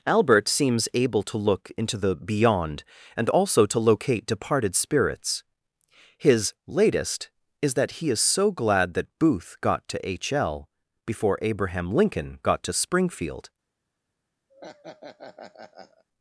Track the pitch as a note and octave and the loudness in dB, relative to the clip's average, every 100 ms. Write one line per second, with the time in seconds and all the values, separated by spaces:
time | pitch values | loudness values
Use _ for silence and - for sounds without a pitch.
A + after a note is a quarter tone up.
0 | - G3+ F3+ G#2+ - - C#3 A#2 - A#2+ | 2 2 6 4 4 0 2 2 0 0
1 | B2+ G#2+ G2 A2+ G#2 F#2+ - - A2+ G#2 | 2 0 -2 -2 0 0 -4 -6 -4 -2
2 | G2 E2 F2 G#2+ A#2 F#2+ D#2+ C#2+ - - | -2 -2 -4 2 4 4 -2 -6 -12 -20
3 | - - A#2 F3 G3 - G#2 B2 A2+ G#2+ | -12 -4 0 2 2 4 4 4 4 2
4 | - A2+ - A2 - C#3+ G#2 - - D3 | 0 -4 -2 -6 -2 -2 0 -2 0 0
5 | F2 C2 - - _ _ _ _ _ _ | 0 -2 -6 -8 _ _ _ _ _ _
6 | _ _ D#3+ A#2 G2+ _ - C3 G#3+ D#2+ | _ _ 4 4 0 _ -8 0 2 2
7 | - - - _ _ _ C#3+ C#3 A#2 - | -4 -8 -12 _ _ _ -2 0 -2 -2
8 | D#3+ A2 - - G#3 F3 A2 G2 F2+ F2 | -2 0 0 2 0 0 2 2 2 -2
9 | E2+ _ D#3+ G2+ - - A2+ E2 - - | -6 _ 2 2 -4 -4 -2 -2 -4 -8
10 | - F2+ - C#3 F#2+ D2 - _ _ _ | -6 -6 -4 -2 -2 -4 -12 _ _ _
11 | - A2+ G#2 F#2 A2 G#2 G2 F2+ F2 B2+ | -8 -2 0 0 -2 -2 -4 -2 -2 0
12 | G#3+ - C#2+ C#2 - D#2+ - F2+ - F3+ | 0 0 -8 -6 -2 -2 -2 -4 -2 -2
13 | F3+ - D#2+ B1 - _ _ _ _ _ | -2 -4 -8 -8 -16 _ _ _ _ _
14 | _ _ _ _ _ C5+ - - - - | _ _ _ _ _ _ -20 -20 -20 -20
15 | - - C3 - A2+ - A2 - F2+ _ | -20 -20 -20 -18 -20 -20 -20 -20 -20 _
16 | _ _ | _ _